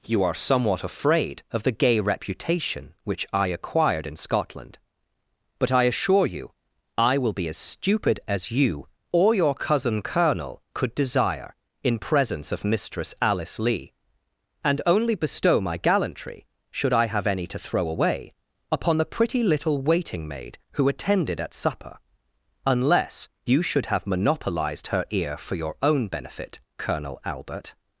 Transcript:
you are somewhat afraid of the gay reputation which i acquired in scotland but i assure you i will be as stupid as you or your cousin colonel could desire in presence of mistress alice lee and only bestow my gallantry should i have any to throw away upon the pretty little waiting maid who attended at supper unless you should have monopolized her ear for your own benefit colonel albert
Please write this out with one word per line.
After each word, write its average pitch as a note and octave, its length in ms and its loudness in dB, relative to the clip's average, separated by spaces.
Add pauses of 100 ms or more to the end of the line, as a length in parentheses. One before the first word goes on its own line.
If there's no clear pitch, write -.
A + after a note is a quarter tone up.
you G#2+ 200 2
are F2 100 2
somewhat A#2 500 2
afraid A#2 680 0
of A#2 100 -2
the B2 160 0
gay B2 220 4
reputation G2 920 -2 (100)
which - 280 -4
i G2 160 2
acquired F#2 600 0
in D2+ 80 -8
scotland - 640 -4 (800)
but B2 120 2
i B2+ 120 4
assure F#3 420 4
you E2+ 280 -8 (440)
i B2+ 220 4
will A#2+ 140 2
be F2 140 -2
as D#2 100 -4
stupid - 680 0
as - 240 -2
you A2+ 360 0 (240)
or G3 240 4
your D#3+ 180 2
cousin B2+ 480 0
colonel G#2 640 -2 (100)
could - 220 -4
desire A#2 600 0 (280)
in A#2+ 160 0
presence A#2 520 0
of F#2 140 -4
mistress G#2 560 -2
alice G2 380 0
lee A2 340 -2 (720)
and C#3+ 240 0
only A3 260 2
bestow D#3 480 2
my E2+ 160 -2
gallantry B2+ 680 -2 (240)
should B2+ 220 0
i A#2 120 4
have G2+ 220 -2
any F#2+ 180 0
to G2 140 -8
throw F#2+ 280 -2
away E2+ 460 -2 (380)
upon D#3+ 260 2
the D#3 140 0
pretty A#3+ 320 0
little D3+ 400 2
waiting C#3 440 0
maid C2 300 -10 (140)
who C3+ 160 2
attended D3 520 0
at - 140 -6
supper - 460 -4 (680)
unless C3 640 2 (160)
you C3 160 4
should - 260 0
have G2+ 200 0
monopolized F#2 800 0
her F#2 240 0
ear D#2 260 -2
for - 160 -8
your D#2 300 -4
own C#3+ 240 2
benefit - 520 -8 (180)
colonel D2 460 -4
albert D2 520 -8 (240)